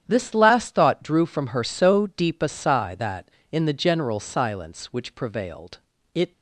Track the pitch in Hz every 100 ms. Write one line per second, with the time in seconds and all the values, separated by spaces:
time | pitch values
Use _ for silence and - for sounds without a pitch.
0 | - 233 - 220 220 240 - - 151 -
1 | - 160 170 - 135 123 113 - 180 196
2 | 208 - 170 - 156 - 160 131 95 92
3 | 110 92 - _ _ 156 156 143 175 165
4 | 131 104 - - 117 101 80 82 - 123
5 | - - 120 104 90 80 87 - _ _
6 | _ 165 175 _